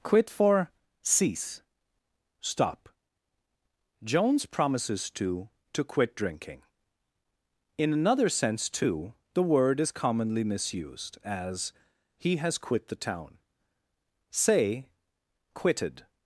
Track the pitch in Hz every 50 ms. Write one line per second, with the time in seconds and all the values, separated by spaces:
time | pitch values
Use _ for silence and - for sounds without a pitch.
0 | _ - 208 220 226 - - - 208 202 202 196 180 - _ _ _ _ _ _
1 | _ - - - 196 156 85 - - - - - _ _ _ _ _ _ _ _
2 | _ _ _ _ _ _ _ _ - - - - 131 92 - _ _ - _ _
3 | _ _ _ _ _ _ _ _ _ _ _ _ _ _ _ _ _ _ _ _
4 | 113 110 127 170 208 247 285 285 - - - - 151 139 135 120 - - 107 95
5 | - - _ - 104 92 90 90 95 - _ _ _ _ - - 139 - - 147
6 | 123 - _ - 104 92 78 73 - - 69 67 _ _ _ _ _ _ _ _
7 | _ _ _ _ _ _ _ _ _ _ _ _ _ _ _ - 151 151 151 151
8 | 156 196 262 269 247 175 - - - 110 110 110 - - - - - 117 87 78
9 | 82 104 - _ _ _ _ 180 185 170 156 135 127 131 135 139 156 147 - -
10 | - 127 113 113 113 110 110 113 113 107 101 101 - - - 90 78 69 64 -
11 | - - - - - 101 101 92 90 92 92 92 - - _ _ _ _ _ _
12 | _ _ _ _ - 175 180 156 156 170 160 - - - 120 110 - - - -
13 | - - 92 85 78 - - _ _ _ _ _ _ _ _ _ _ _ _ _
14 | _ _ _ _ _ _ - - - - 214 170 113 101 110 131 135 _ _ _
15 | _ _ _ _ _ _ _ _ _ _ _ - - 185 156 - 98 80 64 -
16 | - _ _ _ _